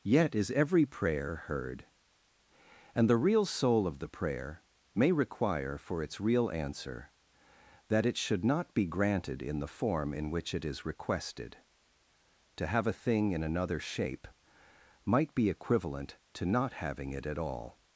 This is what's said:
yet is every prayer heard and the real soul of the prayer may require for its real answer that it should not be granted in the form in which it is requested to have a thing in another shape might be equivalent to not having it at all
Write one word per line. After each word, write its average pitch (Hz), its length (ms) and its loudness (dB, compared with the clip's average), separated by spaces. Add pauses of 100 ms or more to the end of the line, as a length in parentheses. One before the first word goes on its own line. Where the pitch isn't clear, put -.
yet 143 300 4
is 104 160 0
every 151 380 4
prayer 78 580 -2
heard 64 400 -6 (1080)
and 117 120 6
the 117 140 4
real 208 240 4
soul 117 400 2
of 73 140 -4
the 71 80 -6
prayer 73 580 -6 (320)
may 131 160 4
require 90 680 0
for 85 240 -4
its 76 200 -6
real 117 280 2
answer 69 640 -6 (800)
that 107 160 2
it 120 100 2
should 95 300 -2
not 151 280 0
be 107 120 4
granted 87 560 0
in 73 180 -4
the 73 80 -2
form 78 460 -2
in 76 180 -4
which 85 240 -4
it 78 80 -4
is 73 220 -6
requested - 720 -6 (1000)
to 85 100 -2
have 107 200 2
a 107 60 0
thing 107 380 2
in 80 120 0
another 82 360 0
shape - 480 -6 (800)
might 131 260 2
be 113 160 4
equivalent 82 680 -2 (180)
to 95 100 -4
not 120 300 0
having 69 380 -6
it 69 120 -6
at 73 140 -4
all 64 400 -8 (160)